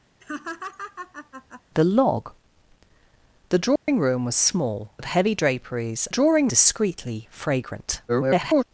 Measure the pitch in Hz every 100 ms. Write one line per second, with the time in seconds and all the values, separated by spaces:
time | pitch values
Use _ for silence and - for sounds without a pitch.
0 | _ _ - 294 349 339 381 392 403 370
1 | 359 294 - 262 _ - _ 160 170 214
2 | 247 113 - - _ _ _ _ _ _
3 | _ _ _ _ _ 180 233 294 - 262
4 | 135 127 123 120 - 180 127 104 110 -
5 | - 175 202 208 147 127 - 120 117 113
6 | - - 302 311 269 - - - 208 -
7 | 123 110 113 - - 135 - 101 - -
8 | - 120 131 139 - 302 -